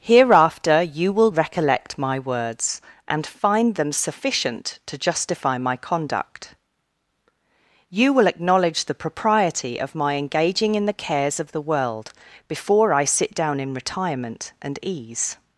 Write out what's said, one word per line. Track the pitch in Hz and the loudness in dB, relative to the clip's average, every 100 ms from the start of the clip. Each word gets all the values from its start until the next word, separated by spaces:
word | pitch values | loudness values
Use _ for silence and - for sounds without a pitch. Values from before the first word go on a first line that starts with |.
Hereafter | - 240 262 185 160 - 165 156 | 6 6 8 8 6 2 2 2
you | 175 147 185 | 2 -2 -2
will | 196 220 | 4 2
recollect | 160 156 - 151 135 - - | 2 -2 0 0 0 -2 -6
my | 135 135 | -4 -4
words, | 131 123 117 117 - - - _ - | -4 -4 -4 -6 -8 -8 -14 _ -6
and | 156 - | -4 -4
find | - 208 214 233 | -2 0 2 2
them | 196 147 | 0 -2
sufficient | 147 - - 269 - 131 113 - - - | -2 -6 -4 -4 -2 -4 -6 -12 -12 -14
to | 139 | -4
justify | - - - 170 139 127 | -4 -4 -4 -2 -2 0
my | 127 | -2
conduct. | 127 - 170 151 110 - - - _ _ _ _ _ _ _ _ _ _ _ _ _ _ | -4 -4 -4 -2 -4 -6 -14 -20 _ _ _ _ _ _ _ _ _ _ _ _ _ _
You | 185 269 | 0 4
will | 262 190 | 6 4
acknowledge | - 175 185 170 156 | 2 2 4 2 -2
the | - 139 | -6 -6
propriety | 160 - 220 214 180 - 127 117 | -6 -2 2 2 2 -2 -8 -6
of | 135 156 | -6 -2
my | 143 | -2
engaging | 143 143 156 165 190 214 214 | -2 -2 0 0 0 0 0
in | |
the | 202 208 | -2 -4
cares | - 147 143 147 | -4 0 0 -2
of | 151 | -6
the | 156 147 | -8 -2
world | 151 123 110 110 - - - _ | -2 -2 -6 -12 -20 -20 -20 _
before | 156 - 208 220 | -10 2 4 6
I | 143 | 4
sit | 143 - - | 2 0 -2
down | - 156 139 | -2 -2 -2
in | 135 | -4
retirement | 131 - - 185 131 120 - - _ | -8 -8 -6 -4 -4 -6 -10 -16 _
and | 143 139 | -10 -8
ease." | - 170 113 113 - - _ | -8 -8 -10 -8 -8 -8 _